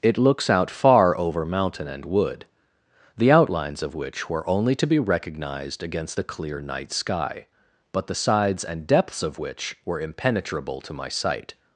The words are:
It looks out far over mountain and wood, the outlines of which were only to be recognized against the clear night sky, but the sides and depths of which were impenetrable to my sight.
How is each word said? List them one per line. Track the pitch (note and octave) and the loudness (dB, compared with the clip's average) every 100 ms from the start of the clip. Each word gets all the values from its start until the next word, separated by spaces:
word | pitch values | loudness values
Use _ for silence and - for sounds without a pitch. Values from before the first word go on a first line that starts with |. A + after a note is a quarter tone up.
It | A2+ A2+ | 4 4
looks | C3 C#3 - | 4 4 2
out | F#2+ F#2 | 2 2
far | - C3+ B2 F2+ | 4 8 8 6
over | F2 E2+ E2 | 4 0 -2
mountain | D#2+ F#2+ F#2+ - D2 | -2 0 -2 -4 -10
and | C#2 | -10
wood, | C#2+ F#2+ D#2+ C2 - _ _ _ _ _ _ | -2 0 0 -4 -16 _ _ _ _ _ _
the | - A#2+ | 0 6
outlines | D#3 D3 F2 D2 D2 | 6 6 0 -4 -6
of | D2+ | -8
which | C#2+ C2+ - - | -6 -8 -8 -6
were | E2 - | -4 0
only | G2 A#2 | 0 2
to | C#3 D3+ | 0 2
be | D#3 | 2
recognized | G2+ F2 - D#2 D2 C#2 C#2 - | 2 0 -2 -8 -8 -8 -10 -10
against | E2+ E2+ D#2+ | -6 -6 -6
the | - | -6
clear | - - D#2 D2 | -6 -8 -8 -8
night | C#2+ C2+ C#2 | -8 -8 -6
sky, | - - F2+ C2+ - - _ _ _ _ | -6 -4 -4 -4 -8 -16 _ _ _ _
but | G2+ - | -4 -4
the | |
sides | - - G#2+ G2+ F#2 | -2 2 2 2 0
and | - E2 D#2 | -6 -8 2
depths | D3+ - - | 2 2 -6
of | E2 D2 | -6 -6
which | D2 B1+ - - | -10 -8 -10 -10
were | - E2 | -6 -6
impenetrable | D#2 D2+ C3 G#2+ - D#2 C#2 C2+ | -6 0 0 0 -2 -6 -6 -10
to | - | -8
my | C#2+ C2+ | -10 -8
sight. | - F#2+ B1+ - - _ | -4 -2 -2 -6 -20 _